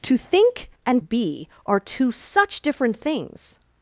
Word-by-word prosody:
To 260 - +4
think 440 - +3 0.2
and 250 0 +3
be 165 -8 -3 0.2
are 200 0 +2
two 255 +5 -1
such 400 - +2
different 255 -7 0
things!" 300 -1 -4
250 Hz, 140 wpm, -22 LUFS, 220-310 Hz, 0.2 s, To